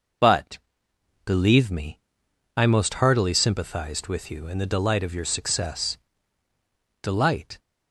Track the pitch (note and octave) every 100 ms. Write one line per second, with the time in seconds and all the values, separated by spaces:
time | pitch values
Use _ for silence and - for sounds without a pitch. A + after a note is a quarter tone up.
0 | _ _ A#2 E2+ - - _ _ _ _
1 | _ _ - F#2 F#2+ B2 A#2+ E2+ D2 -
2 | _ _ _ _ _ - A#2 A2+ G2+ -
3 | C3 B2 F#2 F2 A#2+ G2 E2+ F2 D#2 D#2
4 | - F2+ - D#2+ D#2+ F#2+ G2 F#2+ G#2 G#2+
5 | F#2 F2 E2 - - - E2+ C#2 - -
6 | _ _ _ _ _ _ _ _ _ _
7 | - G2 D3+ C3 - - _ _ _